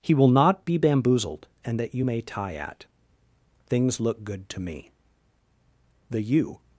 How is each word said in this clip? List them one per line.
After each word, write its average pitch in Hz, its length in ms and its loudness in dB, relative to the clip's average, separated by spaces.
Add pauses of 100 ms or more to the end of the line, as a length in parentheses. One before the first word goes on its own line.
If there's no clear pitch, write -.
He - 120 0
will 135 140 6
not 143 380 4
be 170 120 -2
bamboozled 123 680 0 (160)
and 117 160 -4
that 117 140 -6
you 127 120 -2
may 117 180 -4
tie 98 320 -8
at. - 320 -12 (800)
Things 123 340 0
look 113 240 -2
good 98 260 -10
to - 100 -10
me. 85 320 -10 (1160)
The 113 120 -2
U. 110 380 0 (180)